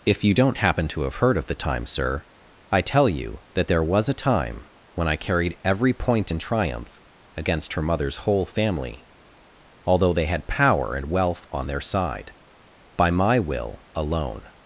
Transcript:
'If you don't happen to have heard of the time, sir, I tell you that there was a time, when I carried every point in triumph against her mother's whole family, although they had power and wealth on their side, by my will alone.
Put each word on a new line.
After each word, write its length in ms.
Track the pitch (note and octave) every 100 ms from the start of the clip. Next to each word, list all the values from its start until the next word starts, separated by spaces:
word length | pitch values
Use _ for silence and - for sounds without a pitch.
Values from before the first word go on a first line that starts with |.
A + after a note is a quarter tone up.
'If 200 | - G2+
you 100 | G#2+
don't 240 | G2 C3 A#2
happen 300 | G2 E2+ D#2+
to 120 | -
have 140 | C2+
heard 220 | - B2 G2
of 80 |
the 100 | -
time, 300 | D2+ D#2+ B1
sir, 400 | A#1 - C2 C2+ - - - - -
I 100 | F#2+
tell 260 | - C#3 C3+
you 360 | D2 A1+ - -
that 140 | - E2
there 160 | E2
was 260 | D#2+ G2 C3+
a 40 |
time, 560 | C3 C#3 G#2+ A#1 A1+ - - -
when 120 | - E2
I 80 |
carried 420 | D2+ - F2 E2+ -
every 300 | F#2+ G2 B2+
point 400 | B2 - A2+ -
in 80 | E2
triumph 640 | - A2+ F2 A#1 A#1 - - _ - -
against 360 | D#2+ D#2+ -
her 100 | -
mother's 360 | D#2+ E2 C#2+ -
whole 280 | - G2+ F2+
family, 600 | - A2 E2+ B1 A1 - - - - - - - -
although 280 | - F#2 F#2
they 140 | E2+ D#2+
had 200 | F2+ -
power 480 | - C#3 E2+ A1
and 120 | C2+ C#2
wealth 400 | F#2 F2+ E2+ -
on 180 | C#2+ C2+
their 140 | C#2+
side, 540 | - G2 E2+ G#1 - - - - - - - -
by 140 | F2
my 280 | F2+ G2 B2
will 460 | D#2 B1+ A#1 G#1 -
alone. 540 | - D2+ D#2+ C#2 G#1+ - -